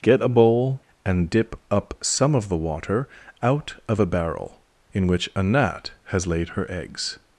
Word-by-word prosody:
Get 130 - +7
a - - +2
bowl 120 +3 +5 0.2
and 90 -4 +1
dip 110 +5 0
up - - -1
some 135 +3 +3
of 115 -7 0
the 90 - 0
water 80 - -3 0.4
out 140 +5 0
of 110 -1 +1
a 105 - +5
barrel 85 -2 -4 0.3
in 95 -3 +1
which 90 -1 +1
a 95 - 0
gnat 100 +3 +1
has 95 -1 -2
laid 85 -1 -2
her - - -5
eggs. - - -6
100 Hz, 180 wpm, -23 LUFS, 85-120 Hz, 0.4 s, Get